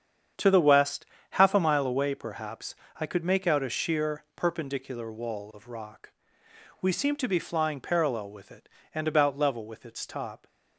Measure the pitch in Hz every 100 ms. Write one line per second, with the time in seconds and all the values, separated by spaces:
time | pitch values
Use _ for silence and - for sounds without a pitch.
0 | _ _ _ - 196 185 147 143 143 -
1 | - - _ - 190 202 165 147 135 127
2 | 143 139 113 101 107 113 - - - -
3 | 156 175 165 185 185 147 135 - - 156
4 | 151 147 _ - 175 165 139 135 - 120
5 | 113 110 117 107 104 107 120 117 107 107
6 | - _ _ _ _ - - - 190 175
7 | 285 294 226 180 - 170 156 143 - 175
8 | 156 117 101 104 - 110 _ - _ 156
9 | 156 151 143 135 147 117 107 110 117 -
10 | - - 117 110 _ _ _